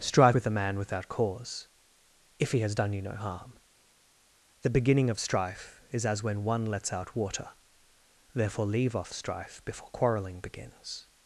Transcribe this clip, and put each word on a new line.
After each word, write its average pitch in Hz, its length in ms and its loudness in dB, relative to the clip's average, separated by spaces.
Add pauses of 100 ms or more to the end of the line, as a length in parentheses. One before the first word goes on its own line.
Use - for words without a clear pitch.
Strive 127 340 8
with 127 120 2
a 117 40 2
man 98 280 0
without 98 300 -4
cause, 110 600 -4 (720)
If 147 120 0
he 127 80 2
has 107 160 0
done 104 160 0
you 101 80 -4
no 95 160 -8
harm. 101 420 -8 (1040)
The 131 60 4
beginning 131 400 6
of 110 80 -2
strife - 640 -4 (100)
is 113 120 -2
as 107 180 0
when 104 220 -2
one 113 220 0
lets 104 260 -4
out 92 240 -6
water; 101 380 -4 (800)
Therefore 110 320 0
leave 113 300 2
off 92 180 -4
strife - 500 -8
before - 280 -10
quarrelling 98 500 0
begins. - 680 -14 (180)